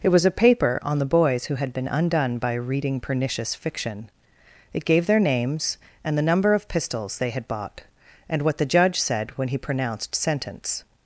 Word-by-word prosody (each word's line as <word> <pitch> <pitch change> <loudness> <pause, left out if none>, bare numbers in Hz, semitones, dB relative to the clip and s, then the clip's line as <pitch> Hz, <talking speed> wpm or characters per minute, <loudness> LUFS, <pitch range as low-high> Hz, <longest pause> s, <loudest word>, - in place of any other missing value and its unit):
It - - +5
was 180 0 +6
a 190 - +6
paper 230 - +4
on 145 0 -1
the 140 - +1
boys 135 -4 +3
who 145 - -3
had 135 -2 -4
been 130 +1 -4
undone 150 -5 0
by 120 0 -2
reading 135 +3 -2
pernicious 125 -3 -2
fiction. 115 -9 -6 0.6
It - - -5
gave 165 +1 +4
their 215 +3 +5
names, 140 - +1 0.3
and 155 -1 -1
the 150 - +2
number 185 +6 +4
of 210 0 0
pistols 115 - -3
they 125 - -1
had 120 -1 -7
bought, 105 -3 -7 0.5
and 155 -2 -2
what 155 0 +1
the 150 - +1
judge 175 +5 +4
said 110 +3 -1
when 130 -1 -2
he 135 - -2
pronounced 130 -5 -4
sentence. 150 -5 -2
140 Hz, 195 wpm, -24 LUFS, 125-165 Hz, 0.6 s, was